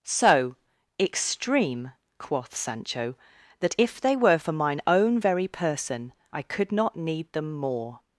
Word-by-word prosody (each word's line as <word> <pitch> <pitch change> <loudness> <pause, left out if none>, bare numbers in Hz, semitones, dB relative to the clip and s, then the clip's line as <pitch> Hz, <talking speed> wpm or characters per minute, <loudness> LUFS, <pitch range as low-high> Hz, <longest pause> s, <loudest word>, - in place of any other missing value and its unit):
"So 125 -1 +5 0.4
extreme," 190 - 0 0.3
quoth 125 -6 -5
Sancho, 120 +1 -5 0.4
"that 175 - 0
if 230 +1 +2
they 265 0 +3
were 230 -10 +6
for 165 +1 -4
mine 150 -1 -1
own 210 +7 +5
very 190 -4 +2
person, 135 -9 -4 0.2
I 150 - -5
could 200 +8 -3
not 215 -2 +1
need 160 0 -5
them 155 0 -5
more." 125 -4 -5
155 Hz, 140 wpm, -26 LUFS, 130-195 Hz, 0.4 s, were